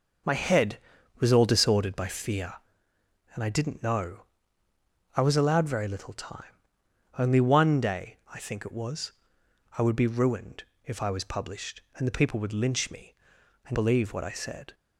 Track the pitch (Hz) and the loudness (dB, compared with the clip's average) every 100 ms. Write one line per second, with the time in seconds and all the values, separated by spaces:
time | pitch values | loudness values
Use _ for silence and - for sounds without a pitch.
0 | _ _ - 139 - 180 104 - _ _ | _ _ -6 -4 2 4 4 -4 _ _
1 | _ _ 120 120 113 113 - 101 101 90 | _ _ 4 6 6 4 4 2 0 -6
2 | 95 - - 101 87 - _ _ _ _ | -8 -8 -6 -6 -6 -12 _ _ _ _
3 | _ _ _ - 110 104 151 - 117 113 | _ _ _ -6 -4 -2 -4 -4 -2 -2
4 | 87 - _ _ _ _ _ _ _ _ | -4 -12 _ _ _ _ _ _ _ _
5 | _ - 135 147 143 165 156 120 104 98 | _ 0 2 4 4 2 2 -2 -4 -6
6 | - - - - - _ _ _ _ _ | -10 -14 -14 -16 -18 _ _ _ _ _
7 | _ - 127 131 127 147 156 147 113 92 | _ -2 4 4 6 6 6 4 2 -4
8 | 92 - _ - - 104 98 107 113 156 | -8 -20 _ -18 -10 -10 -8 -8 -8 -8
9 | - _ _ _ _ _ _ - 117 113 | -10 _ _ _ _ _ _ 0 2 4
10 | 120 117 127 101 - - - _ - 107 | 2 4 2 0 -8 -18 -20 _ -12 -6
11 | 104 95 - 101 95 101 - - _ - | -4 -4 -6 -6 -6 -10 -12 -14 _ -6
12 | 127 - 143 113 104 107 127 123 - - | -4 0 0 0 -4 -2 0 -2 -6 -10
13 | - _ _ _ _ _ - 110 110 123 | -20 _ _ _ _ _ -6 0 2 2
14 | 104 98 95 - - - - - _ | 0 -6 -8 -10 -10 -12 -16 -20 _